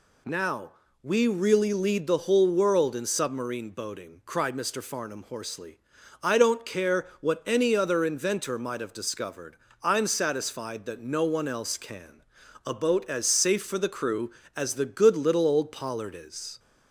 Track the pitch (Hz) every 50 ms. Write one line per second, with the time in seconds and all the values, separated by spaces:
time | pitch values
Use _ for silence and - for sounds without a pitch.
0 | _ _ _ _ _ 120 156 180 190 185 143 113 92 - _ _ _ _ _ _
1 | - 135 185 226 240 240 202 170 190 208 214 208 208 208 208 190 185 208 208 202
2 | 156 156 175 156 - 185 196 196 190 180 175 175 196 202 196 180 151 131 113 120
3 | 120 113 - - 156 135 131 131 123 123 123 120 113 107 98 - 113 107 101 95
4 | 90 82 82 90 _ - - 175 151 131 123 135 123 - - 131 - - 139 127
5 | 117 107 104 104 95 - 127 113 107 - - - 87 82 78 _ _ _ _ -
6 | - - - _ - 175 208 233 240 233 226 226 - - - 185 185 185 180 185
7 | 180 - - _ - 156 160 160 - 202 226 240 247 240 220 202 190 170 180 170
8 | 165 160 156 131 135 190 208 196 - 139 123 113 120 123 120 113 113 101 - 110
9 | 104 - - - 117 98 92 92 85 80 - _ _ _ - _ - 170 190 220
10 | 220 196 - - 180 151 139 131 - - - 131 113 110 113 110 98 117 113 -
11 | 113 123 143 156 165 160 156 156 151 143 123 117 110 - - - - - 113 95
12 | 85 78 71 - _ _ _ - - - - - _ 135 123 107 156 160 175 196
13 | - - 143 123 113 - - - - 180 196 202 - - 190 190 190 196 - -
14 | - 123 110 110 120 120 - - - - _ 151 143 127 - 127 139 127 - -
15 | 202 220 190 156 139 160 165 170 165 156 143 151 151 151 - - 139 135 123 113
16 | 110 101 87 87 78 76 - - - - - - _ _ _ _ _ _